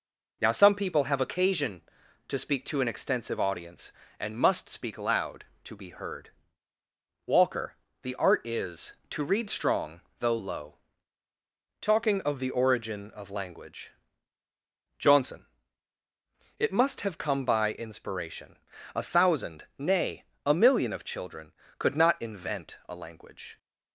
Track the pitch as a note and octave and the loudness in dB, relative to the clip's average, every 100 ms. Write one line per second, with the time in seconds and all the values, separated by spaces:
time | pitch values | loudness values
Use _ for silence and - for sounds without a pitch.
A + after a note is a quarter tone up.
0 | _ _ _ _ A2 A#2 G3+ G3+ G3 D#3 | _ _ _ _ 0 8 6 6 2 2
1 | C3+ C#3 C3 - F#3 F3 C3 F2+ _ _ | 2 0 0 2 2 2 -2 -6 _ _
2 | _ _ - C3 - C3+ - C#3+ B2 A2+ | _ _ -6 -4 -2 -4 -2 -2 -2 -4
3 | - B2+ - A2 G2 F#2+ E2+ F2 - - | -4 -4 -2 0 0 0 -8 -14 -16 -16
4 | - _ A2 A2 E3 F#3 - - A2+ G#2+ | -20 _ -6 2 2 2 -8 -8 -8 -4
5 | G#2 G#2+ D#2 C#2+ - _ - G2+ F#2 - | 0 0 -2 -8 -20 _ -16 -14 -14 -10
6 | F2+ D2 D2 _ _ _ _ _ _ _ | -10 -10 -14 _ _ _ _ _ _ _
7 | _ _ - D3 F3+ - - _ _ _ | _ _ 2 4 4 0 -6 _ _ _
8 | B2+ - D#3+ G#3 A#2+ A#2 F#2 E2+ - - | -8 0 2 2 0 -4 -4 -6 -10 -12
9 | _ - D3 G#3 G#3+ - C#3 G#2+ D#2 E2+ | _ -6 0 0 0 -2 0 0 -2 -10
10 | _ _ A#2+ A#2 F#2+ E2 D2+ _ _ _ | _ _ 0 0 -2 -6 -8 _ _ _
11 | _ _ _ _ _ _ _ _ - G#3+ | _ _ _ _ _ _ _ _ 0 2
12 | A3 G3+ D3 C#3 B2+ B2 C3 B2 A2+ G#2 | 2 0 0 -2 -2 2 4 2 0 -8
13 | G2+ G#2+ F#2+ G2 F#2 D#2+ D#2 - - _ | -8 -12 -6 -6 -6 -10 -14 -14 -18 _
14 | _ _ _ _ _ _ _ _ _ _ | _ _ _ _ _ _ _ _ _ _
15 | D3 C#3+ B2+ E2 _ _ _ _ _ _ | 6 6 4 -12 _ _ _ _ _ _
16 | _ _ _ _ _ _ D3+ F#3+ C4+ - | _ _ _ _ _ _ 0 4 2 0
17 | G3+ E3 D3+ C#3 B2+ A2+ G#2+ A2 A2+ - | -6 -2 0 0 2 2 2 -2 -10 -8
18 | - F#2 E2 - D2+ E2+ _ - - - | -6 -4 -4 -10 -14 -20 _ -20 -8 -6
19 | A2+ F3 F#3 D3 F#2+ D#2+ - - D3 F#3 | 0 2 4 2 -2 -10 -18 -6 0 0
20 | A#2 E2+ _ _ - D#3 A#3 B3 A#2+ F#2+ | 0 -6 _ _ 0 4 4 4 0 -4
21 | - G#2+ F2+ D#2+ D#2 _ - _ C3 C#3 | -8 -8 -8 -10 -16 _ -20 _ 0 4
22 | E3 - A#2 G2+ F2 G#2 E2 - - F2 | 4 4 -6 -6 -6 -6 -8 -16 -12 -10
23 | E2 E2 - - - - _ _ _ | -10 -12 -18 -16 -18 -18 _ _ _